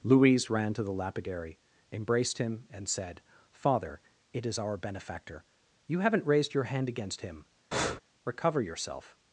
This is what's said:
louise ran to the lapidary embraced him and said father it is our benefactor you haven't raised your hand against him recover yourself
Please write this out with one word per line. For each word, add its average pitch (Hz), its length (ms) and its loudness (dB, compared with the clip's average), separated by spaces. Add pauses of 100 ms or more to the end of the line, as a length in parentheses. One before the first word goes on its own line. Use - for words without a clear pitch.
louise 131 460 8
ran 107 240 0
to 113 100 -2
the 98 80 -4
lapidary 92 680 -6 (320)
embraced 117 460 0
him 113 320 -4
and 98 200 -10
said 87 320 -6 (300)
father 107 500 0 (320)
it 117 120 -4
is 113 120 -2
our 104 200 -4
benefactor 90 680 -10 (440)
you 170 120 0
haven't 202 260 2
raised 147 280 4
your 139 120 2
hand 131 240 -2
against 113 320 -6
him 80 240 -12 (800)
recover 151 380 0
yourself 78 540 -8 (160)